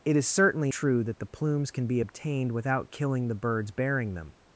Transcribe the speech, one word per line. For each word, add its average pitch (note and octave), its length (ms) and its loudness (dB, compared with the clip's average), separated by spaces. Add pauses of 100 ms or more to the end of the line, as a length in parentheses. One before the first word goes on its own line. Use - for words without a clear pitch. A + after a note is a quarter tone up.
It D3+ 120 2
is C#3+ 120 4
certainly D#3 460 2
true B2+ 340 2
that A2 160 -6
the G#2+ 60 -6
plumes D3 440 -2
can B2+ 160 -2
be B2 140 0
obtained B2+ 540 -2
without B2+ 380 -2
killing C3 360 -2
the A2+ 80 -2
birds A2 360 -2
bearing B2+ 440 -2
them. D#2 220 -12 (180)